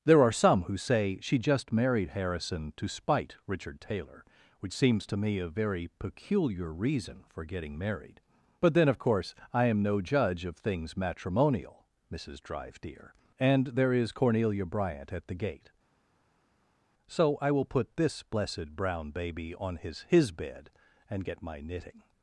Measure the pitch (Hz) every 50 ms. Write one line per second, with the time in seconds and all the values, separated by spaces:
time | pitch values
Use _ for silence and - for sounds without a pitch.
0 | _ 151 160 151 127 117 113 - - 190 233 202 85 - 98 92 - - 127 110
1 | 104 98 95 - - - 151 127 110 147 143 127 - - 113 110 120 131 123 110
2 | 92 78 - 98 92 90 87 85 - - 92 82 78 76 - - 104 98 - -
3 | _ - 151 123 76 - - - _ - 98 87 - 85 73 - - - 110 95
4 | 78 65 65 - - _ _ _ _ _ _ _ - 95 - - 139 127 117 101
5 | - - 113 101 104 107 104 95 87 85 82 110 110 107 98 87 87 85 _ _
6 | - 95 - - - - 202 208 170 123 95 87 90 80 78 82 104 135 156 123
7 | - - 95 95 - _ _ - 82 78 95 90 80 76 73 76 92 107 104 78
8 | - - - - _ _ _ _ _ _ _ _ - 175 135 170 165 143 120 -
9 | - 131 110 95 87 - - - - - - 123 123 120 110 104 101 104 101 101
10 | 92 - 139 143 123 95 92 82 90 90 82 - - 113 95 82 80 78 - 95
11 | 92 90 82 - - 95 90 110 143 156 131 87 64 62 - _ _ _ _ _
12 | _ _ - 78 - 76 71 - _ - 82 71 64 65 - - - 82 - -
13 | - - _ _ _ _ _ _ 131 131 135 135 127 143 120 131 131 127 123 123
14 | 117 107 - - 135 120 113 110 113 110 104 101 95 85 - 107 98 90 76 71
15 | 71 - 95 87 - - 95 87 107 95 76 - _ - _ _ _ _ _ _
16 | _ _ _ _ _ _ _ _ _ _ _ _ _ _ _ _ _ _ _ _
17 | _ _ - - 170 147 147 - 143 143 147 139 131 _ - 135 110 _ _ -
18 | 165 143 - - - _ - 107 98 - - - 85 76 76 85 95 92 87 82
19 | 78 76 73 87 87 87 80 85 82 82 85 - 98 92 87 76 - 87 76 -
20 | - _ 175 175 151 104 82 - 82 69 64 - - - _ _ _ _ _ _
21 | _ _ 107 98 90 - 87 - - 82 80 73 73 80 87 87 - - _ 220
22 | _ _ _ _